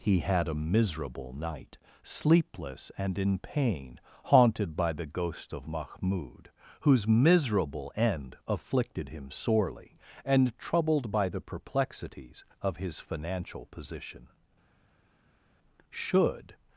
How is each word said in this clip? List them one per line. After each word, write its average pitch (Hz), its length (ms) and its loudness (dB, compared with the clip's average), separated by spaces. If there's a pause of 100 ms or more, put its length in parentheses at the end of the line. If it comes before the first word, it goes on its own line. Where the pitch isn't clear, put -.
He 95 180 4
had 90 260 0
a 80 80 -2
miserable 78 760 0
night, 71 460 -8 (240)
sleepless - 960 0
and 98 220 0
in 98 180 2
pain, 80 640 -2 (280)
haunted 113 500 4
by 85 160 0
the 78 140 -6
ghost 85 460 -6
of 71 160 -8
Mahmud, 80 840 -4 (300)
whose 123 260 4
miserable 110 920 4
end 80 400 -2 (100)
afflicted 104 600 -2
him 69 220 -10
sorely, 92 680 -2 (260)
and 135 360 2
troubled 156 560 0
by 101 160 2
the 92 100 -4
perplexities - 1040 -6 (180)
of 95 140 -2
his 90 240 -6
financial 85 680 -6
position. 76 600 -12 (1600)
Should - 640 0 (200)